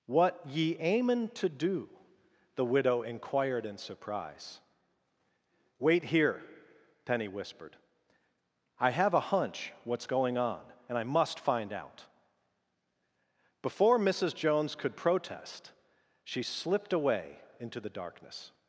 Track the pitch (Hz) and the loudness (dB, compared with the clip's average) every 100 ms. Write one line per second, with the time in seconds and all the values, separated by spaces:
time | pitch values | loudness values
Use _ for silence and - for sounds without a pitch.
0 | - 139 180 - 143 143 160 160 165 220 | 2 4 4 2 -6 0 0 0 0 2
1 | 247 240 220 - 185 139 170 180 104 - | 2 0 -2 -2 -4 0 -2 -2 -6 -18
2 | - _ _ _ _ - 123 135 127 123 | -20 _ _ _ _ -2 2 4 4 2
3 | 117 117 - 139 135 123 107 101 - 98 | -2 -10 -2 0 0 -2 -4 -10 -12 -12
4 | - 104 80 71 - - _ _ _ _ | -6 -6 -6 -14 -18 -20 _ _ _ _
5 | _ _ _ _ _ _ _ _ 139 170 | _ _ _ _ _ _ _ _ 2 2
6 | 151 160 147 90 - - - - _ _ | 2 4 4 0 -12 -20 -20 -20 _ _
7 | - 120 107 98 92 - 78 - _ _ | -2 -2 -2 -6 -10 -12 -18 -20 _ _
8 | _ _ _ _ _ _ _ _ 127 131 | _ _ _ _ _ _ _ _ 2 4
9 | 196 175 - 196 120 - - - 117 120 | 2 2 2 0 0 -4 -12 -12 -4 -4
10 | - 131 127 123 120 82 - - - 120 | 0 0 2 0 -2 -4 -12 -20 -6 -4
11 | 113 160 151 - - 120 104 101 71 - | 0 0 0 0 0 0 -2 -8 -10 -18
12 | - _ _ _ _ _ _ _ _ _ | -20 _ _ _ _ _ _ _ _ _
13 | _ _ _ _ _ _ 131 - 208 247 | _ _ _ _ _ _ -6 4 6 8
14 | 196 185 175 - 160 151 151 - 135 - | 4 2 -2 2 2 2 0 -2 -6 0
15 | 170 180 - 82 - - - _ _ _ | 2 2 -2 -14 -14 -18 -20 _ _ _
16 | _ _ - 131 117 - 165 202 202 175 | _ _ -8 -6 -6 -6 -2 -2 0 2
17 | 139 104 76 71 - - 117 120 104 98 | 2 2 -2 -16 -20 -12 -10 -8 -8 -8
18 | 87 - 67 - - _ | -10 -12 -18 -18 -18 _